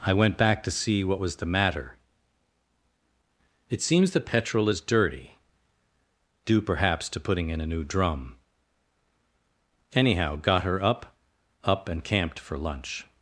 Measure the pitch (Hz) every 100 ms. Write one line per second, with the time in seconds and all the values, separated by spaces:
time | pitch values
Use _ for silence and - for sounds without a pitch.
0 | - 95 110 87 110 104 - - - 104
1 | 95 95 92 - 82 92 98 78 65 -
2 | _ _ _ _ _ _ _ _ _ _
3 | _ _ _ _ _ _ _ 113 - 170
4 | 190 - - 117 - 113 107 95 - 113
5 | 90 78 - - _ _ _ _ _ _
6 | _ _ _ _ - 110 98 85 98 82
7 | - 90 - 90 82 82 80 82 73 95
8 | 92 71 64 - _ _ _ _ _ _
9 | _ _ _ _ _ _ _ _ _ 127
10 | 131 87 80 76 101 92 92 95 98 123
11 | - _ _ _ _ _ - 95 - 82
12 | - 104 82 - - 76 78 69 - -
13 | - _